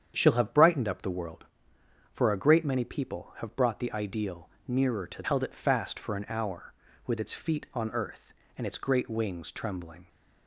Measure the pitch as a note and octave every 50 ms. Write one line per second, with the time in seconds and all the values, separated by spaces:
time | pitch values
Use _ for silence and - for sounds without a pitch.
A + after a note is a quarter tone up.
0 | _ _ - - - D#3+ A#2 A#2+ A2 - _ D3 D#3 F3 E3+ D3+ A2+ G#2 F2+ -
1 | - G2 F2+ F2+ E2+ E2 D#2+ - - _ _ _ _ _ _ _ _ _ _ _
2 | _ _ _ - B2+ A2 G#2 G2 - C#3+ D#3+ E3 - C#3+ C3+ B2+ A#2+ - - -
3 | C3 - - F2 - - - - - G#2 - - B2+ A#2+ G#2+ - B2 A#2+ - G#2+
4 | G#2+ G2 G2+ A2 G#2+ G2 F2 F2 E2 _ - _ _ - B2 C3 C3+ C3 A#2+ G#2
5 | F2+ - - - F#2 - D3 C3 B2+ - - - - C#3+ C3 A#2 F#2+ - - -
6 | - - G#2 G2 G2+ - A2+ A2+ A2+ G2+ F2+ F2 - - - _ _ - - -
7 | _ - A#2+ G#2 G#2 - - - - - D#3+ C3+ - - - B2 A2 A2 A#2+ A#2+
8 | G#2 - - - - - - _ _ _ _ - A#2+ G#2 - - - - C3+ B2+
9 | - - A2 A2+ A2 G2+ F2+ E2+ E2 - - - - G#2+ G2 F2+ F2 E2 D#2+ F2
10 | F2+ - _ _ _ _ _ _ _